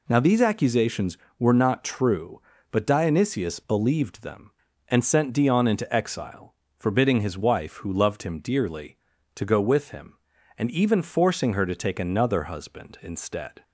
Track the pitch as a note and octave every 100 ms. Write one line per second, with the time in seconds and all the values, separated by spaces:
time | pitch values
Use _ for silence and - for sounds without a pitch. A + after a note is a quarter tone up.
0 | - A#2+ D3 A3 A#3 G#3+ C3+ A#2+ A2+ -
1 | F#2 - _ _ A#2+ B2 B2+ A#2+ - -
2 | B2+ F2+ E2+ - _ _ _ - F2+ C#3+
3 | E3 D#3 G3+ G#2+ E2+ - - G#2+ A2+ D#3
4 | C3 - - - - _ _ _ _ B2
5 | - D#3 C#3+ B2 C#3 B2 A#2+ G#2+ A#2 A#2
6 | - - D#2 - - _ _ _ A2 G#2
7 | C3+ B2 G#2 F#2 A2+ G#2+ D#2 - G2+ F#2+
8 | G#2 G#2 G2 D#2+ A#2 C3+ G2+ D#2 D2+ _
9 | _ _ _ - G2 G#2+ G#2 C#3+ - D2
10 | - _ _ _ _ - A#2+ C#3+ G#3 G#3
11 | - - F3+ F3 B2+ G2+ F#2 F2+ G#2 F#2
12 | F2+ G2 A#2+ F#2+ D2 D#2 - D#2 D2+ -
13 | - E2 - E2+ B1+ - _